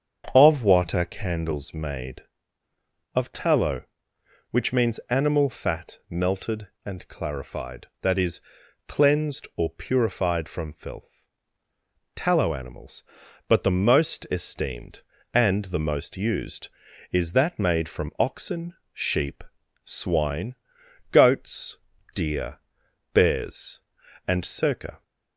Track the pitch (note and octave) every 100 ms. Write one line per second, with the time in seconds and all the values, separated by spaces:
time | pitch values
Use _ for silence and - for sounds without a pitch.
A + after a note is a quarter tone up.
0 | _ _ - B2+ D3+ D3 A2 F2+ F2 F#2
1 | F2 - G2 E2+ D#2+ D2+ C#2 D#2+ D#2 C2+
2 | C2 C2 _ _ _ _ _ _ _ _
3 | _ C3+ B2+ - E3+ D3 E2+ C2 - _
4 | _ _ _ _ _ B2 - B2+ A#2+ A2
5 | - C3 D3 D3 C#3+ - F#2 D#2+ - -
6 | _ E2+ F2+ F#2+ - A2 G#2 _ - F#2
7 | - - D#2+ C#2+ C2+ D2+ B1+ B1 - _
8 | F#2+ F#2 F2+ - - - - _ - -
9 | C#3+ D3+ D3+ C#3 - - D#2+ - - C3
10 | A2 - F2+ E2+ D#2+ - D#2+ C#2+ - G#1+
11 | _ _ _ _ _ _ _ _ _ _
12 | _ - - F3 F#2+ C#2 B1+ A#1 A1 -
13 | _ - - - _ A2 G2+ F#2 G#2 C3+
14 | D#3 - - F2 - - C#2 A#1+ G#1 -
15 | _ _ _ B2 A2 G2 F#2+ F2 D#2 D2
16 | - F#2 G#2+ F2+ G#1+ - - _ - -
17 | - F2+ E2+ F2+ C#3 - F#2 E2 D#2 -
18 | D2+ - B2+ - - E3+ E3+ - _ -
19 | - E2+ C#2+ - - _ _ _ - -
20 | F#2+ E2 D2+ D2 A2 - _ _ _ _
21 | _ D#3 B2+ C3 - - - - _ _
22 | _ - D#2 D2 B1 - _ _ _ _
23 | _ G2+ F2 C#2 G1+ - - - _ _
24 | - - - F2+ - - D3+ B2+ - -
25 | _ _ _